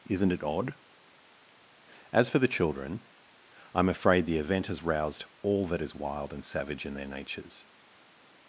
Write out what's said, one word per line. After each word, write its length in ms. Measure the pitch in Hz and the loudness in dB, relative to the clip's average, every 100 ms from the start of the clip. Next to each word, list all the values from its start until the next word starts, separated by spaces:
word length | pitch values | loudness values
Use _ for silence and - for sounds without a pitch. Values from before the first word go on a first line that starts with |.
Isn't 280 | - 95 95 | -2 2 2
it 100 | 87 | 2
odd? 300 | 76 80 131 - - - - - - - - - - - - - - | 0 -2 -2 -6 -20 -20 -20 -20 -20 -20 -20 -20 -20 -20 -20 -20 0
As 160 | 107 120 | 2 4
for 120 | 151 | 4
the 80 | 127 | 2
children, 540 | - 85 69 69 - - - - - - - - | 2 0 0 -6 -8 -10 -20 -20 -20 -20 -20 -4
I'm 160 | 92 92 | 2 2
afraid 360 | 85 101 90 | 4 6 6
the 140 | 85 80 | 4 0
event 280 | 76 95 - | 0 0 0
has 160 | 82 | -4
roused 420 | 82 76 76 - - - | -2 0 -2 -4 -14 -4
all 240 | 101 101 92 | 0 2 0
that 140 | 85 | -2
is 140 | 73 | -4
wild 380 | - 71 73 71 | -6 -6 -4 -6
and 100 | 73 | -8
savage 420 | - 76 69 71 | -6 -4 -4 -6
in 100 | 73 | -6
their 120 | 69 69 | -8 -8
natures! 580 | 69 69 - - - - - - - - - - - | -10 -10 -12 -10 -12 -12 -20 -20 -20 -20 -20 -20 -20